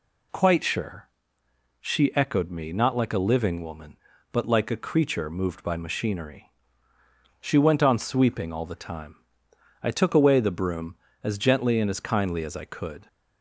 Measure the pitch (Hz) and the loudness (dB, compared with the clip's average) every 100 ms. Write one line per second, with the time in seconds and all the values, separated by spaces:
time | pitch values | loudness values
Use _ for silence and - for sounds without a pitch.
0 | _ _ _ - 190 175 - - 80 - | _ _ _ 2 4 4 2 -4 -6 -14
1 | _ _ _ _ _ _ _ _ - - | _ _ _ _ _ _ _ _ -8 0
2 | 139 143 139 101 87 87 78 90 123 120 | 2 2 0 0 -2 -6 -6 0 0 0
3 | 113 104 95 127 107 85 82 78 76 - | -2 0 2 2 0 -2 -8 -12 -18 -20
4 | _ _ _ - 107 113 107 117 - 165 | _ _ _ -4 2 0 0 -6 -2 -2
5 | 156 - 78 87 92 - - 85 82 - | 0 -4 -6 -2 -4 -4 -6 -6 -6 -4
6 | 113 92 78 73 _ _ _ _ _ _ | -4 -4 -8 -14 _ _ _ _ _ _
7 | _ _ _ _ - 147 151 151 143 117 | _ _ _ _ 2 4 4 4 4 2
8 | - 131 127 - 85 82 82 73 - 82 | 0 2 2 2 -8 -6 -8 -10 -10 -10
9 | 73 - _ _ _ _ _ _ 120 - | -12 -18 _ _ _ _ _ _ -6 0
10 | 180 156 139 135 107 87 92 85 82 - | 4 6 6 6 2 0 -2 -2 -6 -12
11 | _ _ 110 101 127 131 123 113 104 95 | _ _ -6 0 0 2 2 0 0 -4
12 | - 107 95 85 78 76 - - 85 73 | -2 0 0 -2 -6 -10 -12 -10 -10 -10
13 | - _ _ _ | -20 _ _ _